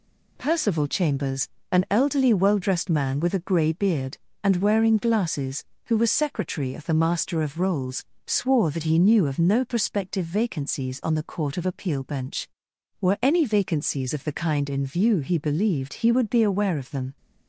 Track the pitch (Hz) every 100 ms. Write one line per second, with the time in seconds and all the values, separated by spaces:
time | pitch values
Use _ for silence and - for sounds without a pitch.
0 | _ _ _ - 269 330 - 160 147 -
1 | 165 139 139 135 - - - 185 - 208
2 | 277 277 262 196 196 208 196 180 - 156
3 | 135 139 175 185 - 180 156 160 196 151
4 | 131 - - - 202 180 202 220 226 220
5 | 233 226 175 - 135 139 - - _ 220
6 | 233 - 302 - 175 - 131 139 - 160
7 | 165 170 - 165 151 151 190 160 127 131
8 | - - - - 254 262 165 156 156 165
9 | 190 226 147 139 170 220 254 233 - 208
10 | 190 196 165 190 233 - 139 - 131 127
11 | 170 156 - - 147 175 180 - 190 139
12 | 135 139 131 - - _ _ _ _ _
13 | 180 202 269 349 269 208 190 151 - 143
14 | 127 147 - - 165 147 143 139 139 170
15 | 226 196 135 175 156 151 214 147 135 -
16 | 226 247 226 240 214 190 202 156 127 139
17 | 131 - _ _